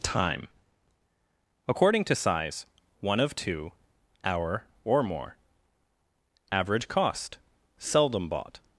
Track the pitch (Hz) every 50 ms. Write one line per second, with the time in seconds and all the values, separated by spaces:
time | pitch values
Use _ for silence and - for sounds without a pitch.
0 | - - - 107 92 85 73 - - - _ _ _ _ _ _ _ _ _ _
1 | _ _ _ _ _ _ _ _ _ _ _ _ _ - 123 - 180 196 220 220
2 | 196 - 156 - - 104 87 80 80 76 - - - _ _ _ _ _ _ _
3 | - 101 101 110 135 147 - - - 101 87 78 78 85 - _ _ _ _ _
4 | _ _ _ _ - 95 90 85 85 82 92 113 - _ _ _ _ 110 123 143
5 | 131 98 85 71 64 - - _ _ _ _ _ _ _ _ _ _ _ _ _
6 | _ _ _ _ _ _ _ _ _ _ 101 95 92 98 104 117 - - - 190
7 | 190 113 - - - - - - _ _ _ _ _ _ _ _ - - - 151
8 | 151 135 117 98 90 80 82 71 - - - - _ _ _